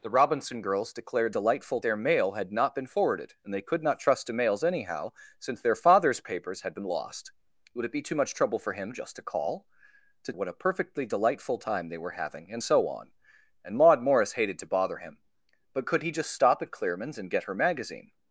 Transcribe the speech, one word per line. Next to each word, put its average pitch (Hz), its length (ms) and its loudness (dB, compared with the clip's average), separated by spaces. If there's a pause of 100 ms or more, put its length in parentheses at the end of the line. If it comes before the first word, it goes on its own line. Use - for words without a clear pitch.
The 110 80 -8
Robinson 131 540 2
girls 101 300 -2
declared 113 400 -2
delightful 117 520 0
their 110 140 0
mail 110 380 0
had 98 180 -6
not 123 240 0
been 131 120 -6
forwarded, 117 560 -2
and 98 100 -8
they 98 80 -4
could 165 200 -2
not 151 180 0
trust - 280 2
to 117 60 -6
mails, 113 320 2
anyhow, 98 460 -4 (280)
since - 220 -8
their 113 140 4
father's 175 440 6
papers 90 420 -8
had 95 120 -6
been 101 100 -10
lost. - 480 -6 (420)
Would 117 120 -4
it 113 60 -6
be 147 100 -4
too 160 140 -6
much 135 180 0
trouble 110 260 0
for 98 140 -4
him 98 180 -8
just - 240 -12
to - 60 -14
call? 92 440 -4 (580)
To - 100 -8
what 90 160 -6
a 87 60 -8
perfectly 180 540 -4
delightful 117 500 0
time 90 320 -4
they 82 80 -8
were 85 140 -6
having, 82 400 -8
and 117 120 -8
so 117 260 2
on. 58 260 -10 (500)
And 101 140 -8
Maud 151 240 8
Morris 123 320 4
hated 98 260 -2
to 82 60 -14
bother 92 320 0
him, - 240 -16 (500)
but 131 140 -4
could 156 180 0
he 165 80 -2
just 156 200 -6
stop 135 300 4
at 151 100 -8
Clearman's 104 460 -4
and 92 140 -8
get 95 140 0
her 98 100 -6
magazine? 123 560 -4 (200)